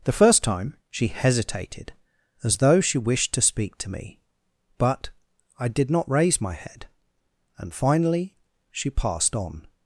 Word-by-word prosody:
The - - 0
first 215 +1 +7
time 110 - -4
she 120 - -2
hesitated 120 -2 -3 0.5
as 110 -3 +2
though 150 +7 +5
she 165 -5 +1
wished 125 0 0
to 125 - -3
speak 105 -4 +2
to - - -8
me; - - -13 0.6
but - - -1 0.5
I 120 - -3
did 135 +4 -1
not 170 -2 0
raise 160 +4 +3
my 95 -6 -6
head, 75 - -17 0.7
and 90 - -12
finally 165 - 0 0.4
she 140 - -4
passed 100 -7 -1
on. 80 -7 -9
125 Hz, 150 wpm, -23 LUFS, 110-160 Hz, 0.7 s, first